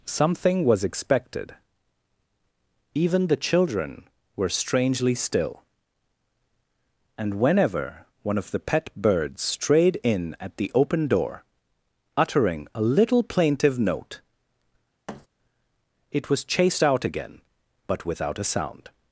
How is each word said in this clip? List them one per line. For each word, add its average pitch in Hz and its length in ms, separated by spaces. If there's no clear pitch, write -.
Something 175 600
was 107 180
expected; - 720
even 175 320
the 156 100
children 107 720
were 95 140
strangely 127 640
still, 85 500
and 107 160
whenever 104 720
one 104 160
of 92 100
the 98 100
pet - 360
birds 90 480
strayed 165 600
in 90 360
at - 180
the 101 160
open 147 340
door, 92 380
uttering 95 560
a 110 80
little 202 420
plaintive 147 540
note, 90 440
it 143 200
was 139 160
chased - 360
out 135 220
again, - 380
but - 200
without 78 320
a 101 60
sound. - 440